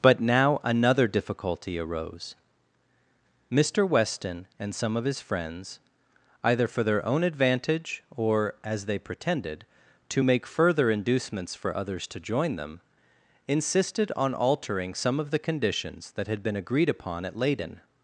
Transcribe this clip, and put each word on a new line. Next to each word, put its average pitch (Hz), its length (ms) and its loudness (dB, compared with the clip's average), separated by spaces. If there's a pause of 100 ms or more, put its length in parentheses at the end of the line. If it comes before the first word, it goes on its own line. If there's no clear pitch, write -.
But 131 180 8
now 127 440 4
another 120 440 4
difficulty 95 680 -2
arose. 82 580 -6 (1120)
Mister 151 360 2
Weston 101 600 0 (120)
and 101 140 -6
some 110 240 -2
of 117 80 -4
his 135 160 -4
friends 87 580 -6 (640)
(either 117 240 4
for 117 160 -2
their 107 220 2
own 143 180 2
advantage, 151 840 0
or, 110 540 0
as 107 220 -4
they 101 120 -2
pretended, 90 680 -6 (460)
to 135 140 2
make 127 240 4
further 156 440 2
inducements 104 640 0
for - 220 -4
others 95 320 -4
to - 120 -12
join 120 360 -2
them) 78 240 -10 (680)
insisted 185 720 0
on 135 180 0
altering 104 600 0
some 131 260 0
of 147 120 -4
the 151 80 0
conditions 98 720 -2
that 101 160 -4
had 107 140 -4
been 104 140 -2
agreed 123 320 0
upon 92 380 -6
at 90 100 -8
Leyden. 101 460 -2 (220)